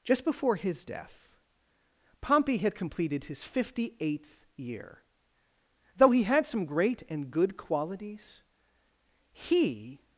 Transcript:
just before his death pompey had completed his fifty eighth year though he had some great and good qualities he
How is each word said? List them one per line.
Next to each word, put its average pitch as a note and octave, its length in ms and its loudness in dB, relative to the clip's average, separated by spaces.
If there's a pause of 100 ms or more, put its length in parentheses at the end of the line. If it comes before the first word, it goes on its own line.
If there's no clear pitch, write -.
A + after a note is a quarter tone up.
just C4+ 200 2
before C4+ 320 2
his F3+ 300 -4
death - 540 -14 (840)
pompey C#4+ 380 4
had G3 160 0
completed D3+ 500 -4
his - 180 -10
fifty - 580 -4
eighth - 440 -8 (120)
year A#2+ 460 -12 (920)
though C4 160 8
he B3 140 4
had D4 220 2
some G3+ 180 -2
great E3+ 440 0
and D3 220 -6
good F#3 260 2
qualities F#3+ 880 -6 (880)
he C#3 680 0 (160)